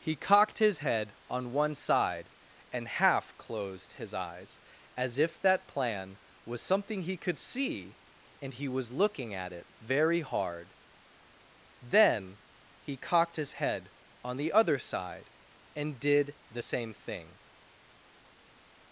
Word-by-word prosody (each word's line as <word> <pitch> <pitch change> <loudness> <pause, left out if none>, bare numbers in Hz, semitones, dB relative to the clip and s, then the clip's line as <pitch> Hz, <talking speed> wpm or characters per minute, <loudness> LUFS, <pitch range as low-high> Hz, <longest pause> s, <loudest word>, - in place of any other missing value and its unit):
He 155 -2 -1
cocked 205 +7 +5
his 210 -6 +4
head 110 -7 -1 0.2
on 125 -1 -4
one 150 +3 +1
side 145 - +2 0.4
and - - -5
half - - +2
closed 100 -4 -7
his - - -9
eyes, - - -8 0.4
as 125 +1 -2
if 160 +2 +1
that 190 -1 +3
plan 95 -5 -3 0.3
was 120 0 -3
something 200 +1 +2
he 185 +2 -4
could 175 -2 -3
see 270 +1 +2 0.4
and 135 -2 -8
he 140 +3 -5
was 130 -2 -3
looking 135 - 0
at 90 -1 -6
it 85 - -13
very 155 +9 +2
hard. 85 - -5 1.1
Then 105 - +4 0.4
he 140 - -7
cocked 170 +5 +1
his 150 -3 -2
head - - -2 0.3
on 125 +1 -5
the 150 +3 -2
other 185 -10 +5
side 90 -6 -2 0.4
and 150 -3 -5
did 145 +1 +2
the 120 +1 -6
same 115 -2 -1
thing. - - -10
140 Hz, 135 wpm, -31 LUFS, 115-170 Hz, 1.1 s, cocked